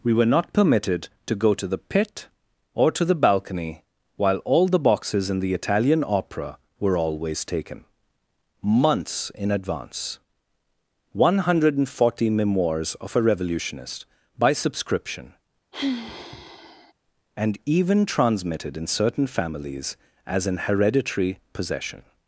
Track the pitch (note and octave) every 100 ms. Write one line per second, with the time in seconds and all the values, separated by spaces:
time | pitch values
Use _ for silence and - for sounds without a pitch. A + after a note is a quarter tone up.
0 | A#2+ A2+ A2+ C#3+ - - F#3+ A2+ G2+ F2
1 | - _ - G#2 G#2+ G2+ F#2 F#2 _ G3
2 | A3 - - _ _ _ _ - C#3 D#3
3 | E3+ E3+ B2 G2 - F#2 E2 - _ _
4 | _ - G2 F#2+ - D3 F#3 F3 C3+ G#2
5 | - G2+ F#2+ F#2+ F#2 F#2 - G#2 B2+ D#3+
6 | F2 G2+ - - D2 - _ _ G2+ F2
7 | D#2+ D#2 D#2+ D#2 - E2+ - A1+ - _
8 | _ _ _ _ _ _ G2+ A2+ D3+ A#2+
9 | D#2 - - - G2+ G2+ F#2 D#2 A#1 -
10 | - - _ _ _ _ _ _ _ _
11 | _ G2 C#3+ G3 F3 E3+ D#3 C#3 C3+ -
12 | A#2 - A2+ G#2+ G#2 F#2+ F2 D#2+ D#2+ -
13 | G2 - A2+ F#2+ F2+ E2 - C#2+ B1 -
14 | - _ _ - A#2+ D3 D3+ - - F2+
15 | - - C2 _ _ _ _ - C#4 A#3+
16 | A3+ - - - - - - - - _
17 | _ _ _ - G#2+ G2+ - E3 F3+ G3+
18 | G3+ - B2 G#2 F2+ D#2+ D2+ D2 E2 -
19 | A2 - C3+ - E2+ D2+ C#2+ C#2 C2+ -
20 | _ _ - F#2+ F#2 F2+ - G2+ G#2 C3+
21 | - - F#2 F#2 _ - F2 C#2 - -
22 | _ _